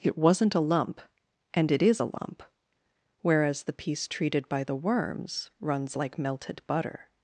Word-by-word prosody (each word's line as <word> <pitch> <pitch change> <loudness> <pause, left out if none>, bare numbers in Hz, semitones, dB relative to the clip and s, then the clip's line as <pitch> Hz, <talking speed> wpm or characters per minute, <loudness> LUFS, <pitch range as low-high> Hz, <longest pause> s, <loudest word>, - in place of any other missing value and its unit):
It - - 0
wasn't 185 +6 +5
a - - +5
lump 165 0 +1 0.5
and 160 -2 +3
it 145 +3 +4
is 225 +2 +6
a - - +1
lump, - - -9 0.8
whereas 150 -4 +3
the 155 - -5
piece 150 +1 -4
treated 150 -4 -1
by 140 -1 -2
the 135 0 -3
worms 190 - -2
runs 140 -2 -3
like 145 +1 -4
melted 135 -2 -5
butter. - - -3
155 Hz, 165 wpm, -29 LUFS, 140-170 Hz, 0.8 s, is